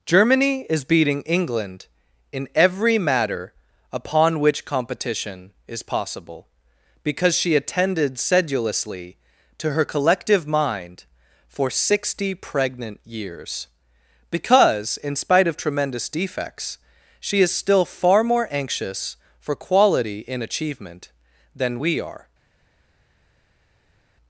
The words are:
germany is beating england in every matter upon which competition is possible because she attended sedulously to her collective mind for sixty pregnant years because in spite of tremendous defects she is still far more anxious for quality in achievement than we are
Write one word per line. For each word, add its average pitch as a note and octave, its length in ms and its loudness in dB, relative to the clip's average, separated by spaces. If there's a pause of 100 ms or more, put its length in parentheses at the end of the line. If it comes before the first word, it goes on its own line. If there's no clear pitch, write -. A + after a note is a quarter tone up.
germany C4 600 4
is D#3 160 -2
beating C#3+ 380 2
england A#2 680 -4 (460)
in C3+ 220 -8
every F#3+ 420 2
matter A#2 560 -2 (400)
upon D#3 460 2
which D3 260 2
competition A2+ 840 -6 (160)
is A#2 160 -10
possible F2 640 -6 (560)
because E3 340 0
she E3 180 2
attended D#3 640 0
sedulously A2+ 1000 -2 (420)
to D#3 120 -2
her D3 140 2
collective E3 640 2
mind A2 580 -2 (420)
for C3+ 220 -2
sixty - 640 -2
pregnant C3 720 -4
years F#2+ 600 -10 (640)
because F3 680 4
in C#3+ 180 -6
spite F3+ 320 4
of D#3+ 80 -2
tremendous C#3+ 540 -4
defects - 680 -8 (420)
she - 200 -2
is F3+ 140 4
still G3 320 2
far F#3+ 380 4
more A#3 280 0
anxious B2+ 680 -6 (220)
for D3 160 -4
quality C#3 680 2
in B2+ 200 -6
achievement A2 680 -8 (440)
than B2 260 -2
we D3+ 200 0
are - 300 -10 (2000)